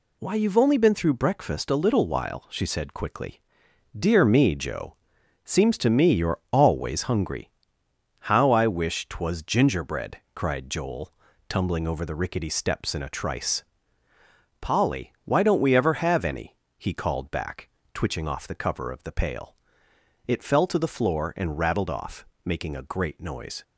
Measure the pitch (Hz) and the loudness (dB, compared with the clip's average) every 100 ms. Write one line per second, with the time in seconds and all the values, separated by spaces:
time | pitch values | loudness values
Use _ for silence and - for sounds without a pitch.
0 | _ _ - 214 214 202 277 285 220 208 | _ _ -6 0 2 4 4 6 4 4
1 | 165 127 139 - - 78 - 143 185 254 | 2 2 0 -2 -6 -6 -2 0 2 2
2 | 95 67 60 - _ - 92 - 73 - | 2 -2 -2 -8 _ -6 -4 -2 -6 -6
3 | - - - - _ _ _ _ _ 104 | -8 -6 -10 -12 _ _ _ _ _ -2
4 | 185 226 120 123 120 71 67 50 - _ | 4 6 8 6 6 2 -6 -8 -10 _
5 | _ _ _ _ - - 220 226 120 117 | _ _ _ _ 0 4 4 4 2 4
6 | 170 98 82 - _ 127 143 69 64 69 | 4 4 2 -2 _ 4 4 4 -2 -4
7 | - 113 90 62 - _ _ _ _ _ | 0 0 0 -6 -10 _ _ _ _ _
8 | _ _ - 107 139 113 113 85 82 - | _ _ 0 4 4 4 2 0 -2 -4
9 | - - 85 85 - 113 139 92 71 73 | -10 -6 -4 -4 -2 4 4 2 -4 -6
10 | 52 - _ - 82 69 67 78 67 62 | -8 -14 _ -6 -4 -4 -6 -8 -8 -8
11 | - _ _ _ _ 101 90 82 82 78 | -10 _ _ _ _ -4 0 0 -2 -4
12 | 78 78 90 87 78 - - 78 - 78 | -6 -4 -4 -4 -6 -4 -4 -4 -6 -6
13 | 67 - 80 64 - - _ _ _ _ | -8 -6 -6 -6 -4 -6 _ _ _ _
14 | _ _ _ _ _ _ - 160 160 67 | _ _ _ _ _ _ -4 0 0 -2
15 | - _ - 139 208 165 135 127 143 151 | -10 _ -2 2 2 4 4 4 4 0
16 | 170 170 87 65 58 _ _ _ - - | 0 0 -2 -6 -12 _ _ _ -6 -2
17 | 85 67 67 67 50 - - _ _ - | -4 -4 -4 -6 -6 -12 -18 _ _ -4
18 | 110 - 78 67 - 80 90 - 62 64 | -4 -2 -4 -6 -8 -4 -4 -4 -8 -8
19 | - - 80 60 - _ _ _ _ _ | -6 -2 -2 -4 -12 _ _ _ _ _
20 | _ _ - 120 - 143 185 170 160 - | _ _ -4 -4 2 2 2 0 -2 0
21 | 107 78 80 - 82 76 82 85 90 60 | 0 0 -4 -4 -4 0 0 0 -2 -6
22 | - - - _ - 85 80 69 64 92 | -8 -16 -20 _ -6 -4 -4 -8 -8 -4
23 | 85 - 82 69 - - _ | -4 -6 -10 -10 -12 -14 _